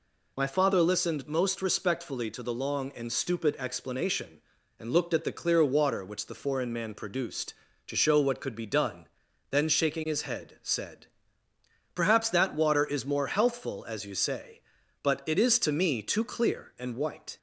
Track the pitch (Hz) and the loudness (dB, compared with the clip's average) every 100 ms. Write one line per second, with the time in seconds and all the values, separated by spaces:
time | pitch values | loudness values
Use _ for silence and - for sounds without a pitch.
0 | _ _ _ - 135 - 190 185 165 180 | _ _ _ -4 0 4 4 6 4 2
1 | 175 156 147 160 190 - 185 - 185 170 | 0 -2 -2 0 0 0 -2 0 0 -2
2 | - 127 113 117 117 120 139 143 131 120 | -4 -4 -4 -4 -4 -2 -2 -2 -4 -6
3 | 117 - - 175 156 139 131 - 131 127 | -4 -4 0 2 2 0 -6 -6 -6 -2
4 | 180 - - - _ _ _ _ 113 156 | -2 -2 -6 -14 _ _ _ _ 2 2
5 | 175 160 139 - 170 170 147 143 147 113 | 2 0 0 -4 2 4 4 4 2 0
6 | 95 104 - 113 143 135 123 117 113 104 | -6 -10 -10 -6 -2 -2 -2 -4 -6 -6
7 | 107 123 117 - - - _ _ - 107 | -6 -4 -4 -6 -10 -12 _ _ -6 0
8 | 151 151 135 127 135 110 110 143 127 87 | 4 4 4 0 -4 -6 0 0 0 -4
9 | 82 _ _ _ _ 143 156 - 160 160 | -20 _ _ _ _ 0 2 2 0 0
10 | 156 147 143 110 85 - - - 92 80 | -4 -4 -4 -8 -8 -14 -6 -4 -6 -12
11 | - _ _ _ _ _ _ _ _ - | -20 _ _ _ _ _ _ _ _ 0
12 | 175 226 - 175 190 156 156 147 147 147 | 4 4 4 2 2 2 4 4 2 0
13 | 123 143 135 196 240 - 123 101 110 110 | 0 0 0 2 2 2 -6 -6 -6 -8
14 | 101 95 - 123 - - _ _ _ _ | -6 -4 -4 -4 -8 -20 _ _ _ _
15 | 143 135 - 156 247 - - 147 180 120 | 0 0 0 2 4 4 0 0 0 0
16 | - 214 226 - 226 90 - - 127 117 | -2 -2 -2 0 0 0 -8 -8 -6 -2
17 | 151 - - - | -4 -4 -16 -16